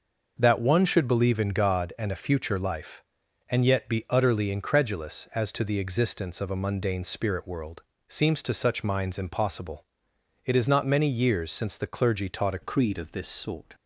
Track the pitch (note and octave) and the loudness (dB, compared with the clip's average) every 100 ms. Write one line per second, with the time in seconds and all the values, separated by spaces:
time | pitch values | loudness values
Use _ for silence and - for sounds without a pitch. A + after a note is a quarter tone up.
0 | _ _ _ - A#2+ A2+ A#2 E3 F#3 E3+ | _ _ _ 2 4 4 4 4 4 2
1 | B2+ A#2+ A#2+ A2 G2+ G2 G2+ F2+ F2 - | 4 4 4 2 0 2 2 2 -2 -4
2 | G#2 F#2 - C#3 - F#2+ F#2+ D#2+ - - | -6 -4 0 0 0 -2 -2 -4 -10 -18
3 | _ _ _ _ _ B2 B2+ C3 - A2+ | _ _ _ _ _ 2 4 2 2 -4
4 | - B2+ B2+ A2 G2+ G2 - D3 B2 F#2 | 2 2 4 2 0 -2 0 0 2 -4
5 | D#2 - - A2+ A2 - G#2 G#2 F#2+ F#2 | -6 -6 -6 -4 -4 -4 -2 -2 -2 0
6 | A#2+ - F#2+ - F#2+ F#2+ G2 G2 G2 F#2 | 0 -2 -4 -4 -4 -2 -2 -2 -2 -2
7 | F2 - A2 F2+ - F2 D#2+ E2 _ _ | -2 -2 -2 -4 -6 -10 -10 -14 _ _
8 | _ - D3+ D#3 - A2 B2 - G#2 G2 | _ 2 2 2 -2 0 0 0 -2 -2
9 | F#2+ F#2 F#2 - G#2+ - F2 D2+ _ _ | -2 -4 -6 -2 -2 -2 -6 -12 _ _
10 | _ _ _ _ - B2+ A#2 C#3+ C3+ C#3+ | _ _ _ _ 0 2 4 2 2 2
11 | D3+ A#2+ B2 F#2+ D#2+ - G#2 - G#2 - | 2 2 2 2 -2 -4 -2 -4 -6 0
12 | A#2+ G#2 F#2+ - G2+ F#2 - C#3+ A#2 F#2+ | 0 0 -4 -2 -2 -2 -2 0 0 0
13 | E2 G2 - - - D#2+ - - | -6 -8 -8 -8 -8 -10 -12 -20